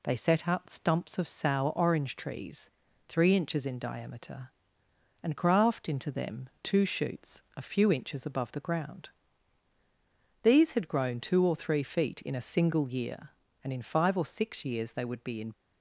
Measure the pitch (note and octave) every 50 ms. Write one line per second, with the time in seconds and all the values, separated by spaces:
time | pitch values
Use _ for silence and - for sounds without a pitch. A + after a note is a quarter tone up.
0 | - - B2+ A#2 - - E3 D#3+ - E3+ F3 - _ - - - _ F3+ D#3+ E3+
1 | - - - - E3+ - - - - D3 C#3 C3+ C3+ D3 - - F3 E3+ E3 D#3
2 | C#3+ B2+ - - - - B2+ B2 - D#2+ - - - - _ _ _ _ _ _
3 | _ - - E3 E3 F#3 F#3+ G3 D#3 - - D3+ B2 C3+ B2+ B2 A#2+ A#2+ A#2+ A#2+
4 | A#2 A#2+ B2 A#2+ - - C#3 B2+ B2+ - _ _ _ _ _ _ _ _ _ _
5 | _ _ _ _ - E3+ D3 - - F3 F3+ G3+ G#3+ A#3 A3+ - - - D3 C3+
6 | - D3 C3+ - B2+ - G#2+ B2+ C3 - _ _ - - - G3 G3+ F#3+ - -
7 | - - - - - - - - _ _ _ - - - - G3 G#3 G#3+ E3 B2+
8 | A2 - - C3+ - D3 C3 C3+ A#2+ - - D3 - - E3+ E3 C#3+ C3+ - -
9 | - - _ _ _ _ _ _ _ _ _ _ _ _ _ _ _ _ _ _
10 | _ _ _ _ _ _ _ _ - A3+ B3+ D4 D#4+ - - A#3+ F3 _ - C#3
11 | C3 B2+ A#2+ A#2+ - - F3+ F#3 F3+ F3+ D#3+ - - - D#3 D3 C#3 - - F3
12 | D#3+ F3+ F#3 - - - C3+ B2+ - - - F3 E3+ E3 D#3 D#3+ C#3+ B2 B2 B2+
13 | A#2+ A#2+ - - - - _ _ _ _ _ _ _ C#3 C3 B2+ A#2 - - D#3+
14 | E3 F#3 G3 F#3+ D#3 - - - A3 - - - - C3+ A#2+ A2+ A2+ A#2 - B2
15 | B2 A#2+ A#2+ A#2 _ B2+ A#2 A2 A2 A2+ A2 _ _ _ _ _